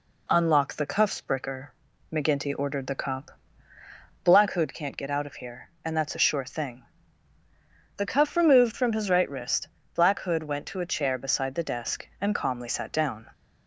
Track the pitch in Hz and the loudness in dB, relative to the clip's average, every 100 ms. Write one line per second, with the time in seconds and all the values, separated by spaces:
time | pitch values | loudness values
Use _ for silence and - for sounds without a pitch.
0 | _ _ - 156 170 147 139 - 147 - | _ _ 0 2 4 4 2 -4 -4 2
1 | 214 - - 135 - 131 143 _ _ _ | 0 0 -4 -4 -4 -10 -12 _ _ _
2 | _ 160 147 143 143 - 143 139 131 135 | _ -2 0 0 -2 -2 -2 -2 -4 -6
3 | - 131 - - _ _ _ - - - | -4 -6 -8 -20 _ _ _ -20 -20 -20
4 | - _ - 190 208 180 156 - 143 156 | -20 _ 6 6 6 0 -2 -2 -8 -6
5 | 139 143 143 - 123 123 - _ 160 160 | -2 -2 -4 -10 -12 -12 -18 _ -2 -2
6 | 151 156 - 147 127 - 139 123 - _ | -2 0 0 0 -4 -4 -6 -8 -20 _
7 | _ _ _ _ _ _ _ _ _ - | _ _ _ _ _ _ _ _ _ -8
8 | 202 262 302 339 330 262 240 - 247 220 | -2 2 2 4 6 6 6 0 -2 0
9 | 202 180 - 135 123 - - _ _ - | 2 2 2 -4 -4 -6 -6 _ _ 2
10 | 175 202 185 165 151 143 - 185 175 - | 2 2 -2 -2 -2 -6 -4 -6 -4 -2
11 | 139 127 131 - 135 135 160 120 120 - | -2 -2 -4 -2 -2 -2 -2 -4 -4 -8
12 | - _ 208 208 139 123 120 - 113 - | -12 _ -2 0 -2 -2 -4 -6 -2 0
13 | 147 110 110 _ _ _ | -2 -4 -14 _ _ _